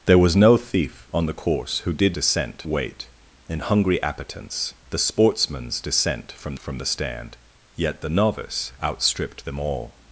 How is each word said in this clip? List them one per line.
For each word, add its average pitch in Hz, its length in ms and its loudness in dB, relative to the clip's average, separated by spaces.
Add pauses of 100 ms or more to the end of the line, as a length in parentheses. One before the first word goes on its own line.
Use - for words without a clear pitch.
There 92 120 8
was 87 180 6
no 107 220 8
thief - 560 -2
on 85 140 0
the 78 60 -4
course 71 460 -2
who 87 140 -2
did 87 240 2
descent 76 560 -2
wait, 71 420 -4 (400)
in 80 120 -4
hungry 92 420 2
appetence, - 720 -8 (160)
the - 80 -4
sportsman's 69 800 0
descent - 520 -4
from - 240 -10
from 65 260 -10
the 65 80 -8
stand; 58 500 -8 (400)
yet 76 240 -2
the 80 80 -6
novice - 640 -2 (100)
outstripped - 640 -4
them 71 160 -6
all. 67 340 -6 (180)